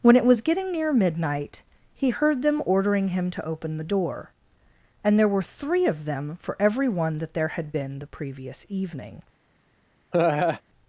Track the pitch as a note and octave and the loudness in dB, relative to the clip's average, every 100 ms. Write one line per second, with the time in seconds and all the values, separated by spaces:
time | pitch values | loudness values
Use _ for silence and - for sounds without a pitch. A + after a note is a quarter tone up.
0 | A#3+ A#3+ A#3 B3 - E4+ F#4+ E4+ D#4 C4+ | 8 8 6 4 2 -2 -2 -4 0 2
1 | F#3 D#3+ D#3+ D3 D3 - _ _ _ _ | 2 0 -4 -4 -6 -12 _ _ _ _
2 | C4+ G#3+ D4+ C#4 D4 D4 - F#3+ G3 G3+ | -2 2 0 2 0 0 0 2 2 0
3 | G3 F3+ F3+ - - D#3+ D#3+ D#3 D#3+ G3 | 0 -2 -4 -4 -8 -6 -6 -6 -2 -2
4 | E3 - - _ _ _ _ _ _ _ | -2 -6 -12 _ _ _ _ _ _ _
5 | G#3 G#3 G#3+ G3+ F3+ - C#4+ F4+ F4+ D#3 | 2 4 4 2 -2 -8 -2 2 2 0
6 | D3+ C#3 D3 E3+ - - G#3 A3+ C4+ F3 | -4 -6 -6 -8 -8 0 0 2 -2 0
7 | D#3+ D#3 D#3+ E3 D#3 - D3+ D3 C3+ C#3 | -2 -2 -6 -2 -2 -4 -6 -6 -6 -8
8 | C#3+ - C#3+ C3 C3 C3+ - G3 F#3 D3+ | -12 -10 -10 -8 -12 -14 -8 -6 -6 -8
9 | G2+ G2 - _ _ _ _ _ _ _ | -12 -16 -20 _ _ _ _ _ _ _
10 | _ E3+ E3 D3 E3 D3 _ _ | _ 2 4 4 0 0 _ _